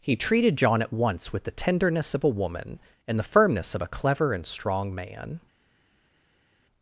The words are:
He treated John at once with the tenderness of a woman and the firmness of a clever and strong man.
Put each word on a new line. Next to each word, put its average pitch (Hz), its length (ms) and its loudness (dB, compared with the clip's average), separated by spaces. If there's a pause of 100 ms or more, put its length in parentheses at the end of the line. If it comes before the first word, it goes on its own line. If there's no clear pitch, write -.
He 131 120 2
treated 226 420 2
John 113 240 4
at - 100 -4
once 110 400 -2
with - 120 -4
the - 80 -6
tenderness 175 640 0
of - 80 0
a 156 60 4
woman 98 500 -4 (280)
and 113 120 0
the 110 40 -2
firmness 175 540 4
of 92 80 -2
a 85 40 -4
clever 139 460 -2
and 87 140 -6
strong 98 480 -4
man. 101 460 -10 (1400)